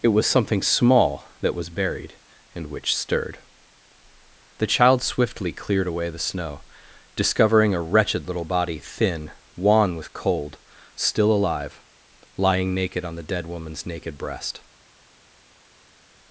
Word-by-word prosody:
It 115 - +6
was 110 0 +3
something 110 -6 +3
small 120 - +4 0.2
that - - +1
was 85 -1 -6
buried, 85 - -4 0.4
and 80 -3 -8
which 75 - -1
stirred. - - -2 1.2
The - - 0
child 125 +1 +5
swiftly 105 -7 -1
cleared 95 0 -2
away 85 0 -3
the 85 0 -11
snow, 80 -5 -4 0.5
discovering 110 -1 +4
a 85 - -1
wretched 100 +6 +2
little 90 -2 -4
body 90 -2 -1
thin, 85 -6 -3 0.2
wan 105 -1 +4
with 80 - -11
cold, 75 -1 -3 0.4
still 105 0 +2
alive, 100 -5 -1 0.5
lying 95 -1 +1
naked 90 -1 -3
on 85 -1 -7
the 85 - -10
dead 90 +1 -4
woman's 80 -2 -9
naked 85 -3 -8
breast. - - -7
90 Hz, 130 wpm, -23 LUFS, 85-105 Hz, 1.2 s, It